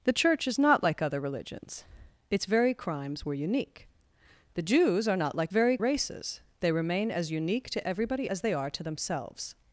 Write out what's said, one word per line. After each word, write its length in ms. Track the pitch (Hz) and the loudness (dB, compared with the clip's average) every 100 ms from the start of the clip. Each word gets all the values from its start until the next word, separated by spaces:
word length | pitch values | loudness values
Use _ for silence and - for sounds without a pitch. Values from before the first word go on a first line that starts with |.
The 100 | - | 2
Church 340 | 247 330 320 262 | 4 2 2 0
is 100 | 240 | 2
not 240 | 294 277 | 4 4
like 180 | 170 151 | 2 0
other 200 | 151 139 | -2 -2
religions; 640 | 143 131 - - - - - - - _ _ | -4 -6 -10 -14 -14 -16 -16 -20 -20 _ _
its 140 | 202 | -4
very 280 | - 220 247 | 2 2 2
crimes 500 | 247 - 147 139 147 | 0 -4 -6 -6 -6
were 120 | 151 | -6
unique. 520 | 143 156 254 - - - _ _ _ _ _ _ | -4 0 0 -2 -12 -20 _ _ _ _ _ _
The 80 | - | -8
Jews 440 | 165 277 339 180 220 | 2 4 6 4 2
are 80 | |
not 200 | 190 151 | 0 0
like 180 | 160 165 | 0 0
very 280 | 208 240 254 | 4 4 4
races; 640 | 233 285 - - - - _ _ | 2 0 -2 -8 -12 -14 _ _
they 140 | 175 | 0
remain 400 | 160 165 180 220 | 2 2 0 0
as 180 | 175 160 | -2 -2
unique 400 | 160 160 240 - | -2 0 -2 -2
to 160 | 208 - | -6 -4
everybody 420 | 185 226 262 262 | -2 -2 -2 -2
as 160 | 190 | -2
they 100 | 226 | 0
are 180 | 151 139 | 0 -2
to 140 | - | -6
themselves. 720 | 160 156 - 156 117 - - - _ | -8 -6 -4 -4 -6 -12 -14 -14 _